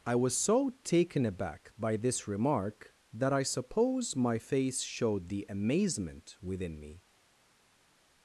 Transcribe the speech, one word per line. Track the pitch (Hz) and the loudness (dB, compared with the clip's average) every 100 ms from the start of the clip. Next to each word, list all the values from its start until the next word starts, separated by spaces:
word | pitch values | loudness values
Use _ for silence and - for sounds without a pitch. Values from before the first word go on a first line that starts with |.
I | - | 0
was | 123 127 | 2 2
so | - - 233 277 - | 2 2 2 2 -4
taken | - 170 175 147 117 | 2 2 4 2 0
aback | 92 92 76 - - | 0 -6 -6 -18 -4
by | 110 | -2
this | 110 123 120 - | 2 0 0 -4
remark | 101 131 131 98 - - _ _ | 0 2 2 0 -6 -20 _ _
that | 113 131 | -2 0
I | 139 | 2
suppose | 135 - 123 - 254 262 240 | 0 -2 -2 0 2 0 -2
my | 131 120 113 | 0 2 0
face | - 135 131 127 | 0 0 2 -2
showed | - - 117 101 87 | -6 0 0 0 -2
the | 101 - | -6 -4
amazement | 101 104 156 208 123 82 71 - - | -2 2 2 2 -2 -6 -8 -18 -12
within | 90 92 90 78 | -6 -4 -6 -8
me. | 73 85 _ _ _ _ _ _ _ _ _ _ _ _ | -14 -16 _ _ _ _ _ _ _ _ _ _ _ _